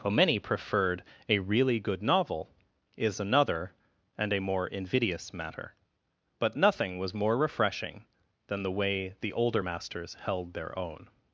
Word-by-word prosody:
How -, -, +1 dB
many -, -, +6 dB
preferred 90 Hz, -2 st, 0 dB, 0.3 s
a 105 Hz, -2 st, +6 dB
really 115 Hz, +5 st, +3 dB
good 100 Hz, -3 st, -3 dB
novel -, -, +2 dB, 0.5 s
is 110 Hz, -3 st, 0 dB
another 100 Hz, -, +2 dB, 0.4 s
and 105 Hz, -1 st, 0 dB
a 100 Hz, -, +3 dB
more 95 Hz, -1 st, -1 dB
invidious 95 Hz, -1 st, -1 dB
matter; -, -, -9 dB, 0.6 s
but -, -, +1 dB
nothing 90 Hz, -1 st, +3 dB
was 95 Hz, 0 st, -4 dB
more 110 Hz, +2 st, +2 dB
refreshing 155 Hz, +2 st, 0 dB, 0.4 s
than 100 Hz, -1 st, -3 dB
the 95 Hz, -, -1 dB
way 95 Hz, -1 st, 0 dB
the 105 Hz, -, -2 dB
older 120 Hz, 0 st, +2 dB
masters 85 Hz, -2 st, -6 dB
held 90 Hz, -1 st, -4 dB
their -, -, -7 dB
own. -, -, -7 dB
100 Hz, 150 wpm, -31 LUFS, 95-110 Hz, 0.6 s, many